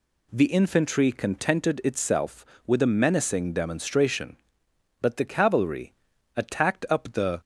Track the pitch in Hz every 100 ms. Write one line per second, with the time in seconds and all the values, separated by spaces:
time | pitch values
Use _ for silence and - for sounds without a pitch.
0 | _ _ _ 117 143 180 190 170 151 -
1 | 135 - 101 95 - 165 165 147 135 -
2 | - 82 76 - - - - 123 127 107
3 | 135 180 - 95 87 85 82 82 - 143
4 | 139 - - - _ _ _ _ _ _
5 | 123 - 127 - 214 160 90 69 64 _
6 | _ _ _ - - - 160 - - 156
7 | - - 95 85